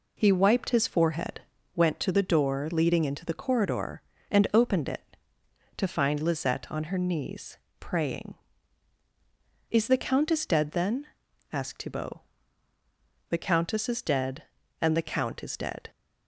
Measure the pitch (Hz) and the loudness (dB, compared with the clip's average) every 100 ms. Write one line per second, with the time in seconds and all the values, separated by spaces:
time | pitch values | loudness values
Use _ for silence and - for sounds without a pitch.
0 | _ _ 208 185 196 247 - 240 - - | _ _ 4 6 4 4 2 0 2 2
1 | 165 160 - - _ _ _ - 165 - | 2 0 -6 -8 _ _ _ 0 0 2
2 | - 185 185 160 139 135 151 165 165 170 | -2 -2 2 2 2 0 -2 2 2 2
3 | 151 143 - - - 254 190 117 - - | 0 -2 -6 -6 -2 0 0 -2 -4 -8
4 | _ _ _ 202 196 226 240 175 139 - | _ _ _ 4 6 4 4 0 -2 -8
5 | _ - _ _ _ _ _ - 185 - | _ -20 _ _ _ _ _ -6 -4 0
6 | 143 147 160 165 135 127 - 156 156 185 | 0 0 0 0 -2 -2 -4 -6 -4 -2
7 | 180 165 131 - - - _ _ - 175 | -2 -2 -4 -10 -14 -20 _ _ -4 -2
8 | 147 - - - _ _ _ _ _ _ | -2 -4 -10 -18 _ _ _ _ _ _
9 | _ _ _ _ _ _ _ 226 220 262 | _ _ _ _ _ _ _ 0 2 0
10 | - 262 302 320 - 156 151 170 185 254 | 4 0 2 0 2 2 2 -2 -2 -2
11 | 294 _ _ _ _ 143 131 - 151 - | -6 _ _ _ _ -6 -6 -8 -8 -6
12 | - - _ _ _ _ _ _ _ _ | -8 -10 _ _ _ _ _ _ _ _
13 | _ _ _ 170 - 170 175 214 - 233 | _ _ _ -4 0 0 0 -4 -4 -4
14 | - 135 131 139 - _ _ _ 160 160 | 0 0 -2 -6 -16 _ _ _ 0 0
15 | - - 120 - - - 69 - - _ | -2 -4 -4 -6 -10 -8 -8 -8 -14 _
16 | _ _ | _ _